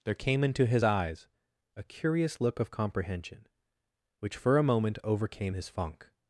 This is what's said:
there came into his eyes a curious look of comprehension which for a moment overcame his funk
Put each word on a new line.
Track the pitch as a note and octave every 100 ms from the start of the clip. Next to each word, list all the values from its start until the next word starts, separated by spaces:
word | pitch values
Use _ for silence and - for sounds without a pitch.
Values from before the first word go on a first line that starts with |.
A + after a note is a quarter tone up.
there | -
came | G#2 - C3+
into | C#3 C3
his | B2 B2
eyes | A2 G2+ E2+ D#2+ - _ _ _ _
a | -
curious | - - D#3+ E3 D#3+ -
look | A#2+ -
of | A#2
comprehension | - G#2+ G2+ F2+ F#2 - C#2+ _ _ _ _ _ _ _ _
which | G#2 -
for | B2+ C#3+
a |
moment | D3 A#2 A2 A2
overcame | A2 G#2 G#2+ - G2
his | F#2 -
funk | - E2 D2 - _